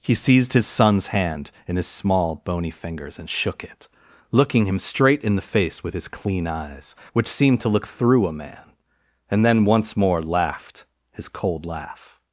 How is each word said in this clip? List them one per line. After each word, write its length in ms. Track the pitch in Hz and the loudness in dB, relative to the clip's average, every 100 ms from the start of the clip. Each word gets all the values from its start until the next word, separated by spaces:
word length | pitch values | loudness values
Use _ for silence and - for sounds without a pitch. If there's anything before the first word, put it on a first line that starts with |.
He 140 | - | 0
seized 380 | 117 - 127 123 | 0 4 4 4
his 120 | 127 | 2
son's 420 | 104 - 107 101 - | 2 4 4 4 0
hand 440 | 101 87 76 73 _ - | -2 -2 -4 -12 _ -6
in 80 | |
his 120 | 90 82 | -4 -2
small, 540 | - 98 95 82 80 | -2 0 0 0 -4
bony 280 | - 87 85 | -6 -4 -4
fingers 480 | - 85 80 71 - | -8 -12 -10 -12 -14
and 100 | 82 | -10
shook 340 | - - - | -6 -6 -6
it, 240 | - - - _ _ _ _ | -16 -20 -20 _ _ _ _
looking 340 | 113 139 123 | 2 2 2
him 140 | 101 92 | 2 -2
straight 440 | - - 135 143 | -4 2 2 2
in 120 | 107 | 0
the 60 | 98 | -2
face 420 | - 107 85 - | 0 -2 -2 -4
with 100 | 87 | -8
his 140 | 87 - | -8 -10
clean 400 | - 104 92 82 | -6 -4 -2 -4
eyes, 480 | 80 76 71 - - - | -6 -10 -14 -16 -18 -4
which 160 | 117 107 | -2 -2
seemed 320 | - 139 120 | 0 2 2
to 80 | 117 | 2
look 180 | 104 - | 0 -2
through 380 | - 120 127 | 0 4 4
a 80 | 92 | 2
man, 380 | 76 71 - - _ _ _ _ _ _ | -4 -12 -16 -20 _ _ _ _ _ _
and 160 | 101 | 2
then 200 | 117 113 | 4 4
once 320 | 104 110 107 - | 6 4 2 0
more 240 | 95 87 | 2 2
laughed 640 | 80 87 82 - - - _ _ _ | 0 0 0 -4 -16 -20 _ _ _
his 160 | - - | -14 -14
cold 380 | - 101 80 | -4 -4 -4
laugh. 540 | 82 80 76 - - _ _ | -8 -8 -10 -16 -20 _ _